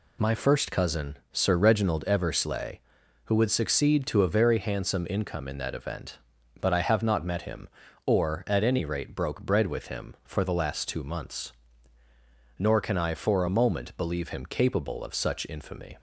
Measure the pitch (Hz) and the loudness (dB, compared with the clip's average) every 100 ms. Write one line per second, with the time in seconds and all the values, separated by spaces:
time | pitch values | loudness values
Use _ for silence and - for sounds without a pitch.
0 | _ - 110 113 139 143 - - 87 76 | _ -2 0 2 4 4 2 0 0 0
1 | 73 73 _ - - 87 107 107 98 80 | -4 -8 _ -2 2 6 6 6 2 0
2 | 85 101 87 - 78 58 57 - _ _ | 0 0 2 -2 -2 -4 -6 -12 _ _
3 | _ _ - 110 110 - 110 - 147 147 | _ _ 0 2 2 0 0 2 4 2
4 | 139 107 90 104 120 113 110 101 92 92 | 2 2 4 4 4 2 0 -2 -2 -2
5 | 87 98 107 80 67 69 64 64 62 57 | -2 -2 -2 -6 -6 -6 -6 -6 -8 -10
6 | - - _ _ _ - 95 87 - 110 | -12 -18 _ _ _ -2 0 2 2 2
7 | 113 98 87 87 - 55 50 - - _ | 2 0 -2 -6 -6 -12 -14 -20 -20 _
8 | - 107 80 78 98 101 110 131 73 71 | 0 2 2 -2 0 2 2 0 0 -4
9 | 69 - 76 - 90 101 98 67 - 58 | -4 -2 -2 -2 0 2 2 -2 -6 -10
10 | 55 - _ - 92 87 78 - - 80 | -10 -18 _ -2 0 0 -2 -4 -6 -6
11 | 71 82 - - - _ _ _ _ _ | -4 -6 -6 -10 -12 _ _ _ _ _
12 | _ _ _ _ _ - 104 110 - 95 | _ _ _ _ _ 0 2 2 2 0
13 | 85 82 - 98 87 101 120 78 65 - | 0 -2 0 2 2 4 2 0 -6 -6
14 | 85 87 82 80 - - 127 95 64 60 | -4 -2 -4 -8 -8 0 0 0 -4 -8
15 | 58 - - - - 76 - - - - | -6 -4 -4 -4 -6 -8 -10 -14 -14 -16